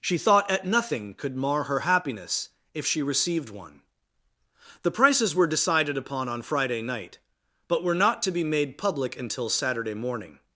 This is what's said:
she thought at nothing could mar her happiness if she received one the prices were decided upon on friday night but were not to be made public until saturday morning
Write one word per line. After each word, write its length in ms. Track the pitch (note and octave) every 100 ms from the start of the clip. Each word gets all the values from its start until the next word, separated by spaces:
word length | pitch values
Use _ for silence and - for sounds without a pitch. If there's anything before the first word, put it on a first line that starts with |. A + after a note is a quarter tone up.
she 160 | - F3
thought 320 | A3+ G3+ G3
at 160 | F#3+
nothing 480 | F3+ A#3 A3+ B2+ G#2
could 240 | F#2+ C#3 C3
mar 260 | C#3 D3
her 180 | B2+ C3+
happiness 680 | D3 F3+ D#3+ G#2+ F2 - - _ _
if 140 | D#3 C#3
she 160 | D#3+
received 480 | C#3+ C3+ F3 E3+ B2
one 300 | G2+ E2 C#2+ _ _ _ _ _ _ _ _ - -
the 100 | F3
prices 440 | - C#4 C#4 G#3+
were 100 | D#3
decided 500 | E3 D3+ - D#3+ D3
upon 320 | C#3 B2 C#3 B2+
on 140 | A#2+
friday 420 | A2+ D3 C3 A#2
night 380 | A2+ A#2+ F2+ - _ _ _ _ _
but 160 | E3+
were 120 | F3
not 280 | E3+ G#3 A#3
to 100 | F#3+
be 120 | F3
made 340 | D#3 D3+ C#3+ -
public 420 | G3+ D3+ B2+ -
until 300 | A#2+ - A#2
saturday 460 | - C3+ A#2+ A2
morning 420 | G#2 A#2+ A#2+ F2+ G2+ _